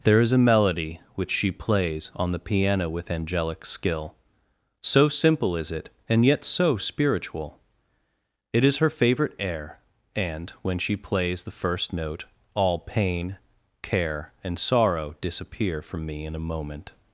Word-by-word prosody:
There 110 Hz, +1 st, +7 dB
is 120 Hz, +1 st, +4 dB
a -, -, +6 dB
melody 95 Hz, -9 st, +4 dB
which -, -, -4 dB
she 100 Hz, -, +2 dB
plays 90 Hz, -6 st, 0 dB
on 90 Hz, 0 st, -1 dB
the 85 Hz, -, -3 dB
piano 95 Hz, -3 st, +1 dB
with 85 Hz, +2 st, -6 dB
angelic 80 Hz, 0 st, -3 dB
skill, 80 Hz, -2 st, -3 dB, 0.7 s
so 145 Hz, +2 st, +6 dB
simple 150 Hz, -, +3 dB
is 80 Hz, -, -4 dB
it, -, -, -7 dB, 0.2 s
and 115 Hz, +1 st, +5 dB
yet 145 Hz, +3 st, +5 dB
so 165 Hz, -10 st, +3 dB
spiritual! 95 Hz, -, -2 dB, 0.9 s
It 120 Hz, +3 st, +4 dB
is 140 Hz, 0 st, +6 dB
her 160 Hz, -, +5 dB
favourite 150 Hz, -1 st, +2 dB
air; 80 Hz, -6 st, -5 dB, 0.4 s
and, 85 Hz, -4 st, -4 dB
when 90 Hz, -1 st, -2 dB
she 105 Hz, +3 st, 0 dB
plays 90 Hz, -3 st, -1 dB
the -, -, -10 dB
first 90 Hz, +1 st, -2 dB
note, 80 Hz, -1 st, -5 dB, 0.3 s
all 95 Hz, -4 st, +2 dB
pain, 90 Hz, -1 st, -2 dB, 0.5 s
care, 80 Hz, -4 st, -2 dB
and 90 Hz, -2 st, -5 dB
sorrow 85 Hz, -11 st, +2 dB
disappear 85 Hz, -8 st, -2 dB
from 80 Hz, -4 st, -8 dB
me 75 Hz, 0 st, -7 dB
in 80 Hz, 0 st, -8 dB
a 80 Hz, -, -7 dB
moment. 80 Hz, -2 st, -7 dB
90 Hz, 155 wpm, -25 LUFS, 80-110 Hz, 0.9 s, There